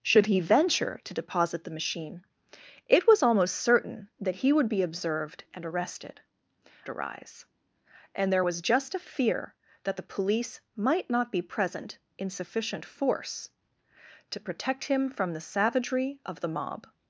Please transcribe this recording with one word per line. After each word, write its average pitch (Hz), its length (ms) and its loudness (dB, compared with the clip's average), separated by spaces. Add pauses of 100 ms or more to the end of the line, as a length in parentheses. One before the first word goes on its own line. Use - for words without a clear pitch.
Should 208 220 6
he 202 140 2
venture 208 640 2
to - 100 -12
deposit 170 500 -2
the 160 140 -10
machine, 165 460 -8 (640)
it - 200 6
was 440 140 8
almost 220 380 4
certain - 500 2 (100)
that 190 180 -2
he 269 140 2
would 294 160 4
be 214 140 2
observed 160 640 -4 (100)
and 170 100 -10
arrested; 175 580 -6 (680)
arise; - 560 -10 (720)
and 196 160 0
there 185 140 2
was 170 180 -2
just 262 320 0
a 359 60 -4
fear - 560 -2 (260)
that - 140 -4
the - 100 -12
police 214 540 -2 (160)
might 262 340 0
not 240 220 -2
be 175 100 0
present - 560 -6 (220)
in 196 100 -4
sufficient 190 560 -6
force, - 640 -4 (800)
to - 80 -8
protect - 460 -4
him 269 260 0
from 175 240 -2
the 160 60 -6
savagery 254 840 -2
of 165 160 -8
the 165 80 -2
mob. 160 380 -6 (240)